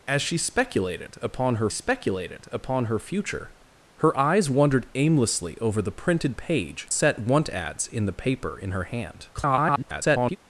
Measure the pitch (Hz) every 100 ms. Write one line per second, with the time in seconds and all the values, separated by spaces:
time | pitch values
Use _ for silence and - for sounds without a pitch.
0 | - 143 - 165 - - 254 113 92 82
1 | - - 110 - 127 110 110 - - 262
2 | - 92 85 - - 113 - 131 113 107
3 | - 196 202 - - - - _ _ -
4 | 156 131 139 196 151 131 147 131 - 131
5 | 151 156 110 - 85 - 113 104 101 -
6 | - 170 143 113 - 156 76 143 - -
7 | 151 - 107 143 160 92 78 - - 117
8 | 101 - 127 131 82 60 98 95 87 120
9 | 92 - - - 147 131 160 - - 73
10 | 156 143 123 185